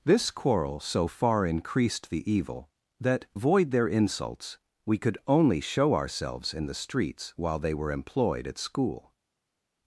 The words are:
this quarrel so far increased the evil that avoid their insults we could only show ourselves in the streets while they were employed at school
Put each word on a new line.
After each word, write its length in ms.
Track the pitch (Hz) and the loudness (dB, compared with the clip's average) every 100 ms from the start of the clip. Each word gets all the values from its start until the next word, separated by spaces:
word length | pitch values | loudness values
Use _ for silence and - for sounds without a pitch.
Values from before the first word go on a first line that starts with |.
this 280 | 139 226 - | 4 4 2
quarrel 480 | - 147 101 71 73 | -2 2 2 0 -4
so 280 | - 98 85 | -2 0 0
far 380 | - 120 110 | 2 2 2
increased 640 | 90 82 - 135 120 - - | 2 0 0 0 0 -2 -6
the 200 | 82 - | -4 0
evil 380 | 104 67 64 64 _ _ _ | 0 0 -8 -12 _ _ _
that 260 | 127 127 - | -2 -2 -4
avoid 380 | 101 127 196 156 | -2 2 4 4
their 180 | 123 113 | 2 2
insults 680 | 110 101 - 58 58 - - _ _ | 4 2 2 -8 -8 -14 -16 _ _
we 120 | - 107 | -2 0
could 220 | 120 98 - | 0 -2 2
only 320 | 147 151 80 | 4 6 2
show 360 | - - 147 | -2 0 2
ourselves 580 | 90 71 - 67 62 - | 2 -2 -6 -6 -6 -8
in 140 | 78 71 | -6 -6
the 80 | |
streets 580 | 69 - 80 78 - - | -6 -4 -2 -2 -4 -14
while 240 | - 82 78 | -6 -4 -2
they 160 | 80 | -2
were 160 | 76 76 | -2 -2
employed 560 | 73 - 135 110 64 64 | -4 -4 -2 0 -2 -6
at 100 | - | -10
school 540 | - - 120 60 _ _ _ _ _ _ _ _ | -8 -4 -4 -4 _ _ _ _ _ _ _ _